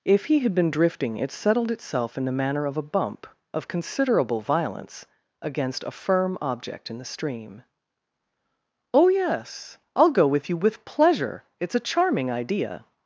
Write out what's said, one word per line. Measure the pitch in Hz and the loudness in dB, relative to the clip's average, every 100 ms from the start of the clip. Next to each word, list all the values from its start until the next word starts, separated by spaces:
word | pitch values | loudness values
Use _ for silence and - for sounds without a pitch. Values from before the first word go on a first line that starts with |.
If | - 196 | 4 2
he | - 302 | 4 2
had | 247 | 4
been | 180 170 | 2 2
drifting | 147 165 - 127 107 | 4 2 2 -4 -2
it | 131 | -6
settled | - 214 226 233 | -2 0 2 0
itself | 226 - 135 117 - | -4 -4 -4 -2 -2
in | |
the | 131 | -2
manner | 131 135 147 | 0 -2 -2
of | 147 143 | -2 -4
a | |
bump, | 147 196 117 104 - _ _ | -2 -2 -2 -6 -18 _ _
of | 165 - | -8 -4
considerable | 175 - - 262 202 120 117 | -6 -4 -2 2 2 2 -2
violence, | 107 156 139 98 - - - _ _ _ | 0 0 0 -6 -14 -18 -20 _ _ _
against | 151 139 131 131 | -6 -4 -4 -4
a | - | -10
firm | - - 185 185 185 | -8 -2 0 0 -4
object | 143 120 - - - | -4 -6 -8 -12 -10
in | 117 | -12
the | |
stream. | 127 - 151 117 107 101 _ _ _ _ _ _ _ _ _ _ _ _ _ | -12 -8 -6 -6 -12 -18 _ _ _ _ _ _ _ _ _ _ _ _ _
"Oh | 262 359 | 4 6
yes; | 381 359 131 113 - - - _ | 4 0 -4 -6 -16 -18 -20 _
I'll | - 330 | 4 4
go | 240 147 | 6 4
with | 143 - | 4 -2
you | 170 | 0
with | 208 - | 0 -2
pleasure. | - - 320 254 120 - _ _ | -10 4 4 4 -2 -6 _ _
It's | 175 | -2
a | 240 | -2
charming | - - 370 208 127 | 0 0 2 2 0
idea." | 123 123 202 113 85 _ _ | -2 -2 -2 -2 -6 _ _